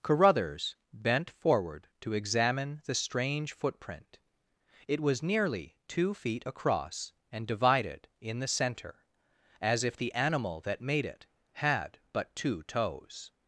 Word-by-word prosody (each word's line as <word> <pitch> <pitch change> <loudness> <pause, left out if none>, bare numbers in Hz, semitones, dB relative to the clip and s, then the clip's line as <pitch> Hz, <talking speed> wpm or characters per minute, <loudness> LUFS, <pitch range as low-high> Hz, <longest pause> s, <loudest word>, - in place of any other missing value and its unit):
Carruthers 150 - +5 0.2
bent 120 +9 +1
forward 90 - +1
to 110 - -5
examine 120 +8 +1
the 135 - -2
strange 140 +6 0
footprint. - - -6 0.7
It 145 - +1
was 140 -4 +2
nearly 200 +4 0
two 185 +4 0
feet 120 - -4
across - - -2 0.2
and 110 +1 -6
divided 125 +2 +3
in 110 +2 -5
the 135 - -3
center, 125 -1 -1 0.5
as 115 +2 +3
if 120 -1 -1
the 120 0 -3
animal 130 - 0
that 100 +5 -3
made 140 +3 0
it - - -11 0.2
had - - 0
but - - -3
two - - -2
toes. - - -4
125 Hz, 135 wpm, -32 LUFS, 115-150 Hz, 0.7 s, Carruthers